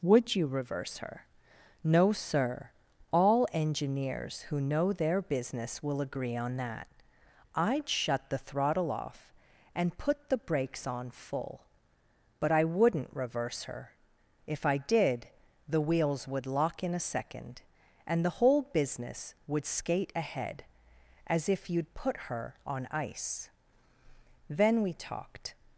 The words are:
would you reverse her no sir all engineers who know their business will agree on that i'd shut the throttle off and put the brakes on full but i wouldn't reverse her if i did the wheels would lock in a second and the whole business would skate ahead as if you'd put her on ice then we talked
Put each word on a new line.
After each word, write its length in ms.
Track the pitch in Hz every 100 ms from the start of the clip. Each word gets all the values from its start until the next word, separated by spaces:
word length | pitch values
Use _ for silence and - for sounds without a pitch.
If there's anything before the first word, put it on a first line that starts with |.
would 320 | 170 226 233
you 120 | 196 147
reverse 500 | 131 131 - - -
her 300 | - - - _ _ - - _
no 280 | 156 160 190
sir 600 | 214 - 147 123 127 - _ _ _ -
all 340 | 170 190 233 247
engineers 880 | 160 156 151 143 139 135 123 120 -
who 160 | - 147
know 340 | 139 151 185
their 280 | 196 156 185
business 640 | 185 135 120 127 113 -
will 180 | 147 143
agree 340 | 139 135 127
on 220 | 120 120 127
that 300 | 123 113 - - - _ _ _ -
i'd 340 | - 175 285 285
shut 440 | - - 135 -
the 80 | 135
throttle 520 | - 139 139 160 165
off 400 | 107 - - - - _ - _
and 240 | - 175 -
put 300 | - 294 _
the 100 | 247
brakes 480 | - 151 135 - 135
on 240 | 123 123
full 560 | - - 135 - - _ _ _ _ _ _ _ _
but 120 | 151
i 120 | 156
wouldn't 520 | 165 170 233 165 -
reverse 500 | 143 123 117 120 -
her 280 | - 120 120 _ _ _ _ _ -
if 180 | 151
i 120 | 156 143
did 500 | - 226 165 120 - - _ _ -
the 140 | 156
wheels 460 | 151 170 151 139 -
would 200 | 135 131
lock 360 | 135 160 -
in 120 | 175
a 140 | 175 -
second 520 | - - - 127 123 - _ _ _ -
and 180 | 170
the 140 | 175 -
whole 220 | 247 285
business 760 | 269 165 139 - 120 - - - -
would 180 | 147
skate 480 | - - - 175 196
ahead 480 | 170 151 139 113 - - _ - - - - -
as 220 | 165 156
if 200 | 190 -
you'd 240 | 170 165
put 360 | - - - -
her 260 | 120 123 -
on 220 | - 135 127
ice 600 | 156 123 - - - - _ _ _ _ _ - - - - -
then 320 | 151 214 226
we 120 | 202
talked 640 | 160 - 113 - - - - -